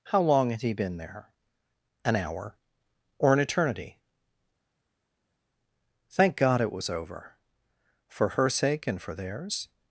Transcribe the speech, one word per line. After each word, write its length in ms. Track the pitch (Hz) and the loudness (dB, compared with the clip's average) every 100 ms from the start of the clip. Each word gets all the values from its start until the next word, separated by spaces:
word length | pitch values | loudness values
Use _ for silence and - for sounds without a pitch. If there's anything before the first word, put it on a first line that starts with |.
How 160 | - 202 | 2 2
long 280 | 170 139 127 | 6 4 4
had 120 | 110 | -2
he 120 | 120 | -4
been 240 | 104 95 87 | -2 -4 -4
there? 360 | 80 98 - _ _ _ _ _ _ _ | -10 -14 -18 _ _ _ _ _ _ _
An 120 | 127 | -2
hour, 420 | 110 80 85 104 _ _ _ _ _ _ _ | 0 -2 -8 -12 _ _ _ _ _ _ _
or 160 | 139 | 4
an 60 | 135 | 4
eternity? 600 | 143 - 156 110 - _ _ _ _ _ _ _ _ _ _ _ _ _ _ _ _ _ _ _ _ _ _ | 2 -2 -2 -4 -12 _ _ _ _ _ _ _ _ _ _ _ _ _ _ _ _ _ _ _ _ _ _
Thank 260 | - 190 - | 2 2 4
God 260 | 131 123 | 2 4
it 100 | 113 | 0
was 180 | 92 - | -4 -6
over! 480 | 87 82 85 - _ _ _ _ _ _ _ _ | -6 -8 -14 -16 _ _ _ _ _ _ _ _
For 220 | - 104 | 0 0
her 200 | - 131 | 2 0
sake 360 | - 139 151 - | 2 0 0 -4
and 160 | 95 | -6
for 140 | - 82 | -8 -8
theirs? 520 | 92 107 190 - - _ _ | -8 -8 -8 -10 -10 _ _